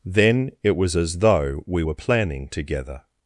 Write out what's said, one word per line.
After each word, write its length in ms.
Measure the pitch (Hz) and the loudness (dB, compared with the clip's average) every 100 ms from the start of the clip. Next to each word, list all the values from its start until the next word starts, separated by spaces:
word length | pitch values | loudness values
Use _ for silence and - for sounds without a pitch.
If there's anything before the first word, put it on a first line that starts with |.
Then 480 | 92 101 107 123 135 _ | 0 4 4 4 -2 _
it 120 | 104 | 0
was 200 | 87 92 | 2 0
as 240 | 85 82 85 | 0 -2 2
though 440 | 110 92 69 71 - | 4 4 0 -6 -4
we 160 | 90 | -2
were 140 | 78 | -2
planning 560 | 73 - 120 92 69 69 | -4 -2 0 0 -6 -8
together. 540 | - 73 71 65 67 _ _ | -10 -6 -8 -8 -16 _ _